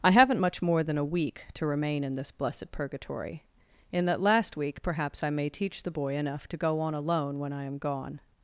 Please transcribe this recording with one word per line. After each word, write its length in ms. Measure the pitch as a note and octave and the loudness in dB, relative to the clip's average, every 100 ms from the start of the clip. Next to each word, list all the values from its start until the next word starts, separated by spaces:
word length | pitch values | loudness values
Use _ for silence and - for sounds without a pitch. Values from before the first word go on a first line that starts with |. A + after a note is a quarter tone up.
I 80 | F3+ | 8
haven't 300 | G3+ C4 C4 | 8 8 6
much 220 | F3+ - | 2 2
more 200 | F3 E3 | 2 2
than 160 | D#3 D3+ | 2 0
a 60 | |
week 400 | D3 F3 C#3+ - - - | 0 0 -2 -4 -18 -4
to 100 | D#3 | -2
remain 400 | C#3+ D3+ D3 C#3 | 0 0 -2 -2
in 100 | C3 | -4
this 160 | C#3 | -6
blessed 400 | - C3+ - - | -4 -4 -4 -10
purgatory, 720 | - C#3 C3+ - C#3 D#2 D#3+ _ _ _ _ _ | -6 -6 -8 -8 -8 -6 -10 _ _ _ _ _
in 140 | F3+ F3 | 0 2
that 160 | D#3 | 2
last 340 | G3 A3+ - - | 4 4 2 -4
week 260 | D3 - | -4 -2
perhaps 420 | F3+ D#3 D3 - | -4 -2 -4 -2
I 60 | D3+ | -2
may 200 | D3 D3 | 0 -2
teach 340 | - G3 - | -2 -4 -4
the 80 | F3 | -6
boy 240 | D#3 C#3 C#3+ | -4 -2 -2
enough 320 | D3 C#3 - | -2 -4 -8
to 100 | D#3+ | -2
go 220 | D#3+ D#3 | 0 0
on 140 | D#3+ | 0
alone 440 | D3+ D3 E3+ C#3+ C#3+ | -2 0 0 0 -4
when 140 | C#3+ | -4
I 140 | C#3+ C#3 | -6 -6
am 120 | C#3 | -4
gone. 440 | D3 C#3 C3 D3 _ _ | -4 -4 -6 -12 _ _